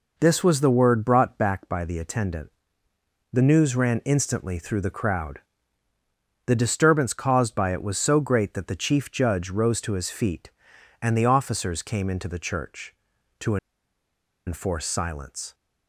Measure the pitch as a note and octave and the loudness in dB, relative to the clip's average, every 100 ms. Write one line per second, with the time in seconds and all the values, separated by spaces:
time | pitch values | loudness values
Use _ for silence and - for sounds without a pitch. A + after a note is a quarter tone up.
0 | _ _ D#3+ E3 F#3 C#3+ C#3+ B2 B2 A#2 | _ _ 2 4 2 4 4 6 6 4
1 | A#2 B2 B2 _ G#2 F#2+ - F2+ E2+ E2 | 4 4 4 _ 0 0 -4 -6 -4 -6
2 | E2 A#2 G2 E2 - _ _ _ _ _ | -6 -4 -4 -6 -12 _ _ _ _ _
3 | _ _ _ B2 C3 D#3+ D3+ B2 B2 A#2 | _ _ _ 2 6 6 4 2 0 0
4 | C3+ C#3+ - A#2 F#2 F2 - G#2 F#2 - | 0 0 0 -4 -4 -8 -4 -2 -2 -4
5 | A2 F2+ D2+ C2+ _ _ _ _ _ _ | -2 -2 -6 -12 _ _ _ _ _ _
6 | _ _ _ _ - A#2+ A#2 - D#3+ D#3 | _ _ _ _ -2 0 0 2 4 4
7 | B2 - C3+ B2+ A#2+ - F#2+ F#2 G#2 F#2+ | 0 -4 0 0 0 -2 -2 -2 -4 -4
8 | - D3+ C3+ B2 G2+ G2+ F2 F#2+ - C#3+ | 0 0 2 0 0 -6 -8 -6 -2 -2
9 | - - B2 F#2+ F#2 F#2+ A#2 A2+ - F#2+ | -2 -2 0 0 -2 0 0 0 -2 -4
10 | F2+ - G#2+ D#2+ - _ _ - - _ | -6 -2 -2 -2 -12 _ _ -20 -20 _
11 | A#2 A2+ A#2 C3+ - A2+ F#2+ E2+ - G#2+ | -2 2 4 2 0 -6 -4 -6 -6 -4
12 | F#2+ F#2 E2 E2+ - F2 C2 - - _ | -2 -4 -6 -8 -6 -6 -6 -16 -20 _
13 | _ _ _ _ - G2+ _ _ _ _ | _ _ _ _ -4 -4 _ _ _ _
14 | _ _ _ _ - F2 G2 D#2+ - - | _ _ _ _ -10 -6 -4 -4 -4 -4
15 | E2+ D2+ C#2 - - _ _ _ | -4 -6 -12 -14 -16 _ _ _